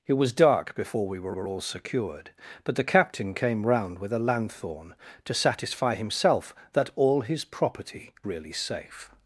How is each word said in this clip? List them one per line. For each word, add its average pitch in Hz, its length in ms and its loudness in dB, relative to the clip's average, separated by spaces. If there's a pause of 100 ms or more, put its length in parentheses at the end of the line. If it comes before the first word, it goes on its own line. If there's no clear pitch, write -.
It 147 60 2
was 135 200 2
dark 131 400 6
before 104 340 -2
we 95 120 -6
were 95 160 -6
were 95 160 -4
all 95 160 -6
secured, 92 680 -4 (320)
but 131 120 -2
the 127 80 2
captain 110 500 2
came 113 320 0
round 104 320 2
with 101 140 -6
a 117 80 0
lanthorn 101 720 -2 (300)
to - 100 -4
satisfy 120 600 0
himself 110 640 0 (180)
that 139 240 0
all 139 240 4
his 147 240 -4
property - 680 -6 (140)
really 80 260 -6
safe. - 600 -10 (140)